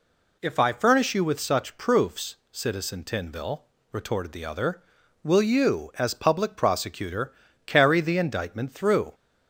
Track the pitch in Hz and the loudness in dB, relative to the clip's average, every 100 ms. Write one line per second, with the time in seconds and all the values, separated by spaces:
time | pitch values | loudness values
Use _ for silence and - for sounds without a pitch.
0 | _ _ _ _ 160 - 123 117 220 262 | _ _ _ _ -4 0 0 4 4 4
1 | 240 202 160 139 - 135 - - - 233 | 2 0 0 -2 2 0 0 -6 2 4
2 | 98 - - - _ - 120 98 - 95 | 2 -4 -12 -12 _ -6 -6 -4 -8 -8
3 | - 110 85 80 78 147 _ _ _ 107 | -6 -6 -6 -8 -8 -8 _ _ _ -10
4 | - 104 85 85 80 78 135 180 _ _ | -4 -4 -4 -10 -6 -2 -2 -4 _ _
5 | _ _ 151 185 214 254 254 90 73 - | _ _ 0 2 4 2 2 -2 -6 -4
6 | 123 - 156 160 202 - 110 90 104 - | -4 0 0 2 -4 0 0 0 -6 -8
7 | 92 92 131 _ _ _ - 147 139 165 | -8 -6 -8 _ _ _ 2 4 6 4
8 | 160 175 170 98 87 113 135 - 196 185 | 0 -2 -2 -4 -6 -6 -8 -4 0 0
9 | 73 _ _ _ | 0 _ _ _